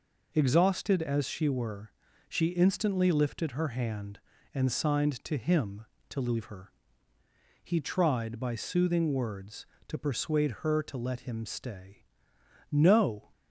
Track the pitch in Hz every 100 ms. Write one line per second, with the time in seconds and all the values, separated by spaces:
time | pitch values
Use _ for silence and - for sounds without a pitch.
0 | _ _ _ 156 135 147 190 185 - 185
1 | 151 143 135 - 151 127 117 101 101 _
2 | _ _ _ - 165 175 185 - 208 190
3 | 180 156 147 - 160 123 156 120 117 104
4 | 101 101 _ _ _ 139 131 - 156 147
5 | 147 131 - 143 120 175 101 101 - _
6 | _ - 123 117 - 95 95 _ _ _
7 | _ _ _ _ _ _ - 170 - -
8 | 170 123 113 113 123 117 - 175 180 170
9 | 160 135 117 98 98 - - _ - 151
10 | 147 123 - 151 151 110 156 156 - 127
11 | 120 123 - 113 113 - 127 95 95 101
12 | _ _ _ _ _ _ _ 147 160 226
13 | 156 107 _ _ _